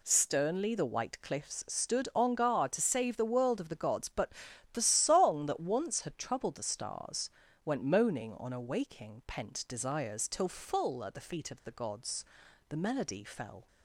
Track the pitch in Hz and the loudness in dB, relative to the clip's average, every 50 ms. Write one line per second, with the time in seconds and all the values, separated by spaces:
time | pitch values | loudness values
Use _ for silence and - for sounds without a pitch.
0 | _ - - - - - - 139 143 156 170 190 202 214 233 208 156 120 107 113 | _ 4 4 4 4 4 4 2 4 2 0 0 0 0 2 0 0 0 2 -2
1 | 117 - - - - - 135 143 143 - - - - - - - - - 233 254 | -2 -2 -8 -14 -6 -4 -4 -4 -4 -6 -10 -10 -8 -6 -4 -4 0 2 2 2
2 | 262 233 _ - 247 247 247 233 240 240 233 185 143 135 - - - - - 254 | 2 0 _ 2 2 2 2 2 2 2 4 2 2 0 0 -2 0 0 2 2
3 | 247 247 226 - 226 220 233 254 262 254 240 202 175 160 165 - - 147 110 107 | 0 0 0 0 0 2 4 4 4 4 2 0 -2 -8 -6 -2 0 0 0 0
4 | - - _ - 190 - - - - - - - - _ - 240 220 - - - | -2 -4 _ -2 -2 -2 -4 -18 -18 -18 -18 -20 -20 _ -4 0 2 4 4 4
5 | - - 311 349 370 240 165 147 147 147 - - 165 175 208 254 330 339 - - | 6 8 8 10 10 8 6 2 0 -2 -2 -2 0 0 0 0 0 0 -4 -4
6 | - 151 - - - - 254 - - 185 143 - 104 - - - - 101 98 50 | -4 -6 -10 -10 -4 -4 -4 -2 -2 -4 -4 -4 -6 -6 -4 -4 -6 -8 -6 -8
7 | - - - - - - _ - - _ _ _ _ 156 147 123 - 139 170 208 | -10 -6 -6 -6 -6 -6 _ -20 -20 _ _ _ _ -2 -2 0 2 4 6 6
8 | 240 233 170 120 110 110 101 - - 127 127 123 120 120 143 233 285 _ - - | 6 4 2 -2 -4 -8 -10 -8 -8 -8 -6 -8 -6 -4 -2 -2 -2 _ -8 -16
9 | 107 107 104 117 _ - - - 117 95 - - - - 127 113 - 131 143 156 | -14 -14 -14 -14 _ -8 -8 -8 -8 -8 -8 -10 -8 -8 -8 -4 -4 -2 -2 -2
10 | 135 107 107 107 - - - - 190 180 - - - - - 392 349 196 135 123 | -2 -4 -4 -4 -4 -4 -2 -2 -2 -2 -2 -8 -6 -2 -2 0 0 0 -2 -4
11 | 107 98 - 131 - - 185 160 131 - 120 - _ 117 - - 120 107 104 117 | -6 -8 -8 -10 -10 -8 -8 -8 -6 -8 -12 -12 _ -16 -8 -6 -6 -6 -6 -6
12 | - - - - - _ - - - - - _ _ _ 147 156 180 214 254 175 | -8 -8 -8 -8 -10 _ -20 -20 -20 -20 -20 _ _ _ -4 -2 -2 -2 0 -2
13 | - - 98 101 101 - - - 120 104 - 95 - _ _ _ | -2 -4 -6 -8 -10 -12 -10 -10 -10 -10 -12 -16 -20 _ _ _